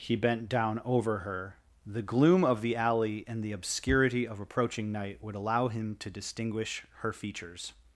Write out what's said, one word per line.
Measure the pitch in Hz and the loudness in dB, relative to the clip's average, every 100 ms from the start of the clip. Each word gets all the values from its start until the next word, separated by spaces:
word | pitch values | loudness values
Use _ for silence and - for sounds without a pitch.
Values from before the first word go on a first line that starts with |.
He | - | 0
bent | 117 120 113 110 | 2 2 0 -2
down | 123 110 110 | 0 0 -2
over | 123 123 110 107 | 2 2 2 -2
her; | 95 92 95 - _ _ | -4 -6 -8 -14 _ _
the | 107 104 | -8 -6
gloom | 101 120 156 185 | 0 6 6 8
of | 151 113 | 6 4
the | 117 | 0
alley | 117 117 117 110 107 - | 2 2 2 2 -2 -6
and | 113 | -4
the | 107 | -4
obscurity | 104 - - - 135 131 123 113 | -4 -6 -4 2 4 4 2 -2
of | 104 | -6
approaching | 104 - 117 - 107 | -4 0 0 0 -4
night | 104 101 101 | -4 -6 -8
would | 107 | -10
allow | 101 104 117 127 | -6 0 2 2
him | 113 110 104 | 0 -4 -6
to | 104 | -10
distinguish | 95 - - 113 110 110 - - - | -10 -10 -6 -4 -2 -4 -6 -12 -6
her | 113 | -6
features. | - 104 95 87 90 - - _ | -4 -8 -8 -12 -12 -14 -16 _